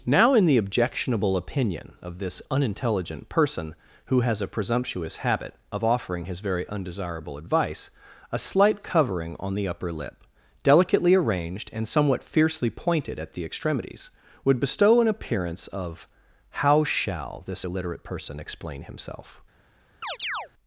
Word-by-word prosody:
"Now, 215 - +7
in 220 -7 +7
the 145 -6 +6
objectionable 110 -1 +1
opinion 95 - -3
of 90 0 -10
this 95 -1 -4
unintelligent 110 -7 -1
person, 80 0 0 0.3
who 130 -1 +3
has 115 -3 0
a 100 - -1
presumptuous 110 -6 -2
habit - - -1 0.2
of - - -5
offering 115 -7 0
his 90 -1 -6
very 95 -3 -2
undesirable 85 -6 -6
advice, 80 +3 -1 0.4
a - - -1
slight 205 +2 +4
covering 95 - 0
on 95 -1 -4
the 100 0 -1
upper 85 0 -4
lip, 75 -5 -9 0.4
delicately 175 +4 +6
arranged 95 - +1
and 110 0 -4
somewhat 145 -1 +3
fiercely 155 -7 +2
pointed 170 -5 -2
at - - -9
the - - -6
extremities, - - -4 0.3
would 135 -2 +4
bestow 205 - +6
an 230 - +4
appearance 95 - -2
of 85 -4 -8 0.5
how 145 +2 +6
shall 150 - -2
this - - -3
illiterate 90 -1 -5
person 75 0 -8
explain 75 - -8
himself? - - -11
105 Hz, 140 wpm, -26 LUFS, 90-140 Hz, 0.5 s, Now